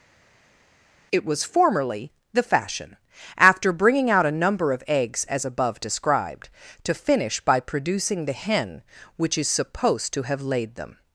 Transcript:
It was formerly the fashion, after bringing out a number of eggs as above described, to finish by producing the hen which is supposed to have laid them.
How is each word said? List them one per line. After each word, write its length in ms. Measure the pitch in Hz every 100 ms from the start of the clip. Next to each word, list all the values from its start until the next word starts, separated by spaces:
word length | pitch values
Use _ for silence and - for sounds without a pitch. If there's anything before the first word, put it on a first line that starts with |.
| _ _ _ _ _ _ _ _ _ _ _
It 120 | 185
was 200 | 160 147
formerly 680 | - 339 349 175 131 107 139 _ _
the 100 | 240
fashion, 540 | 240 147 - - 73 - _ - - -
after 360 | 185 185 196
bringing 360 | 170 208 277 254
out 160 | 196
a 60 | 151
number 400 | 156 175 202 156
of 140 | 127 -
eggs 380 | 147 120 120
as 200 | - 139
above 360 | 131 123 123 107
described, 680 | 110 - 151 135 90 69 - - - -
to 100 | -
finish 460 | 165 - 269 113 -
by 180 | - 131
producing 680 | - 147 147 196 - 190
the 80 | 147
hen 500 | 127 190 208 104 78 _ - - -
which 200 | 160 160
is 120 | 143
supposed 640 | - 139 - 240 120 -
to 100 | 143
have 180 | 123 139
laid 360 | 139 127 113 117
them. 240 | 69 - _